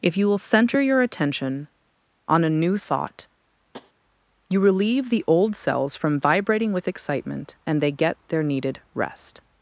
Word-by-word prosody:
If 175 +2 +1
you 200 +1 +3
will 205 0 +2
center 235 +6 +3
your 270 -1 +4
attention 145 - -3 0.6
on 160 +2 +4
a 160 - +2
new 170 +6 +1
thought, - - -5 1.2
you 195 +1 +1
relieve 210 +7 +2
the 230 - +1
old 195 +7 +3
cells 140 -6 -2
from 150 -3 -1
vibrating 205 +9 +2
with 180 -1 -3
excitement 125 - -6
and 155 -2 0
they 145 - +3
get 160 +4 -1
their 160 -2 -1
needed 135 -2 -3
rest. - - -7
175 Hz, 155 wpm, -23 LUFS, 145-210 Hz, 1.2 s, your